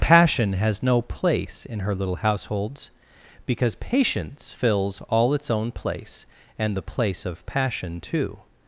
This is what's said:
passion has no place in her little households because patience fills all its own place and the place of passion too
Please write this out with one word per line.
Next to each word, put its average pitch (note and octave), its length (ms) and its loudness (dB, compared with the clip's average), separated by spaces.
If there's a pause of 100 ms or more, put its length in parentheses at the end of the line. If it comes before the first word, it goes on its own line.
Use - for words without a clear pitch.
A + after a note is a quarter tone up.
passion E3 520 6
has G#2 300 0
no B2+ 180 4
place - 640 -2
in A2 140 -6
her G2 160 0
little F#2 220 -2
households G#2+ 760 -2 (540)
because - 300 0
patience - 800 -2
fills G2+ 560 0
all A#2 240 4
its - 180 -2
own A2+ 220 0
place - 540 -6 (320)
and G#2+ 180 0
the F#2+ 60 -2
place G#2 420 -2
of F2 220 -6
passion F2+ 540 -4
too G#2 400 -4 (280)